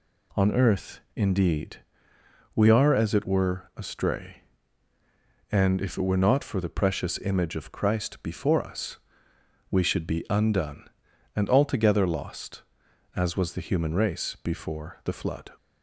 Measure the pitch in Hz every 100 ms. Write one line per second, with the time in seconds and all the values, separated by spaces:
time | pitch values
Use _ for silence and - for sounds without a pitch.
0 | _ _ _ - 101 117 127 101 - -
1 | _ - 98 92 92 76 - - _ _
2 | _ _ _ _ _ - 107 113 147 123
3 | 110 104 101 95 92 90 - - - -
4 | 90 55 - - _ _ _ _ _ _
5 | _ _ _ _ _ 101 95 95 95 -
6 | 95 92 95 135 - 98 85 - - -
7 | 90 - 98 98 85 80 - - 101 110
8 | - - 85 - 143 156 - - - -
9 | _ _ _ _ _ _ _ 95 90 90
10 | 80 82 - 101 110 98 73 71 - _
11 | _ _ _ - 101 135 147 117 110 101
12 | 92 80 95 - - - _ _ _ _
13 | _ - 87 95 87 - - 90 82 85
14 | 107 82 - - - 80 - 78 80 -
15 | - - 90 78 - - _ _